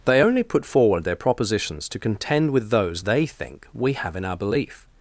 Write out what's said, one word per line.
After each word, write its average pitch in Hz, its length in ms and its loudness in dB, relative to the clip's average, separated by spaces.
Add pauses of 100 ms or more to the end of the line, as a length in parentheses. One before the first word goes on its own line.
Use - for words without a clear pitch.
They 131 160 6
only 233 260 4
put 143 200 0
forward 104 380 4
their 87 140 -2
propositions 104 720 -2
to - 100 -10
contend 147 540 0
with 117 180 0
those 95 340 0
they 120 220 0
think - 480 -12
we 131 220 -2
have 90 200 -8
in 92 120 -6
our 92 100 -6
belief. - 500 -4 (140)